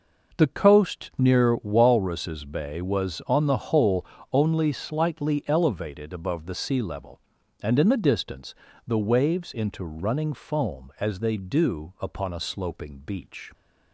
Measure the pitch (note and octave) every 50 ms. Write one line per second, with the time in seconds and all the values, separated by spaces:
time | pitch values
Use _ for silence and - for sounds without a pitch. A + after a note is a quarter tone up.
0 | _ _ _ _ _ _ - - D#3+ C#3 _ - - G3+ G#3 G#3 G3 - - _
1 | - - _ - B2+ B2+ B2+ B2+ B2 A#2+ A#2+ - - G#2 G#2 A#2 A#2 B2+ B2 A2+
2 | F#2+ F#2 E2+ E2 - F2 D#2+ D2 C#2+ C#2+ D2 E2 D2 C#2+ D2 E2+ F2+ F#2 G2+ G2
3 | F#2+ F#2 F2 - - - B2 C#3+ D#3 C#3+ C3+ B2+ - - - D#3 B2 G#2 F#2+ F2+
4 | - - - - - _ - C3+ D3+ D#3+ D#3+ D#3+ D#3+ D3+ C#3 - - - D#3 D3+
5 | D#3+ F3 D#3+ _ C#3+ D#3 D3 D3 - - D3 E3+ F3+ C#3+ G2 D#2+ F2 D2+ C#2+ D#2+
6 | D2+ D2+ F2+ E2 E2 F#2 F2 D#2+ D#2 F2 F2+ - - - C3+ B2+ A2 F2 D2 C#2+
7 | - - - _ _ _ _ _ _ _ _ _ - G#2 B2 C3 D#3+ G#3 C4+ B3+
8 | F#3+ D3 A#2 - - - D2 C2+ B1+ - - _ - - - - _ - A2+ A2
9 | G#2 G2+ A#2 B2 C3+ D#3 E3+ F#3 E3+ - - A#2 A2 G2+ - - F#2 E2 D#2 D#2+
10 | F2+ G#2 B2+ D3+ D#3 D#3 C#3+ - - - D3+ D#3 C3 G2 C#2+ C2 C2 - - -
11 | G#2+ G#2+ G2 F2+ A2 A2+ A2 G2+ F#2+ F#2 B2+ D3+ E3+ C3 F2+ D2+ D#2 F2+ - _
12 | - - - - F#2+ F#2 F2 E2+ - - - G2+ F#2 F2 E2 - E2 D2+ C#2+ C#2
13 | C#2+ - G2 F#2 - _ - - - - - _ _ _ _ _ _ _